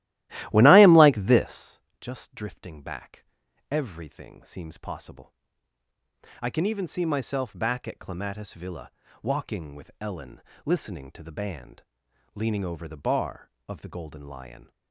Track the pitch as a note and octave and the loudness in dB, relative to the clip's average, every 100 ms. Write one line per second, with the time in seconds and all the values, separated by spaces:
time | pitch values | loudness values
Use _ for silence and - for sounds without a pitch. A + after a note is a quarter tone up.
0 | _ _ _ - - G#2 C3 F#3+ G3 E3 | _ _ _ -14 2 8 10 12 12 12
1 | D3+ A2 G2 A#2+ - - - - _ _ | 8 6 4 4 4 -10 -14 -18 _ _
2 | - B2+ - - G#2+ - F2+ D2+ C#2+ C2+ | -12 -10 -12 -10 -10 -10 -14 -12 -10 -12
3 | - - _ _ _ _ _ D3+ B2 E2+ | -12 -20 _ _ _ _ _ -4 -4 -8
4 | D#2 - A#1 G1+ - F#2+ E2 - - D2+ | -12 -12 -18 -18 -12 -10 -10 -10 -10 -10
5 | - B1+ - _ _ _ _ _ _ _ | -12 -16 -20 _ _ _ _ _ _ _
6 | _ _ - - A#2+ D#3 G3 G3+ F3+ - | _ _ -20 -8 -4 -2 -2 -2 -4 -2
7 | E3 C#3+ B2+ C#3 B2+ F#2 A2+ B2 - - | -2 -2 -2 -4 -6 -4 -4 -4 -8 -12
8 | - F2+ G2+ G2 G#2 F2 F2+ D#2+ B1 _ | -10 -6 -6 -8 -12 -10 -10 -10 -14 _
9 | _ - A2+ C#3+ - G2+ D2+ C#2+ - _ | _ -10 -4 -4 -4 -10 -8 -14 -18 _
10 | G#2+ F2 C2 A1+ - - - E3+ - E2 | -8 -8 -12 -18 -20 -12 -4 -2 -2 -8
11 | C2+ - D#2+ D#2 G2+ D2 A1+ A1 _ _ | -12 -14 -12 -8 -8 -8 -14 -20 _ _
12 | _ _ _ G#2 A2 G#2 F#2 D#2+ D#2+ D2+ | _ _ _ -4 -2 -2 -4 -6 -10 -6
13 | A#2+ C3+ D#2 G1+ - _ - G2 F2+ F2+ | -2 -2 -4 -10 -20 _ -14 -12 -10 -10
14 | D#2 D2 C#2+ C2+ B1 A1+ - _ _ | -10 -12 -12 -14 -14 -18 -20 _ _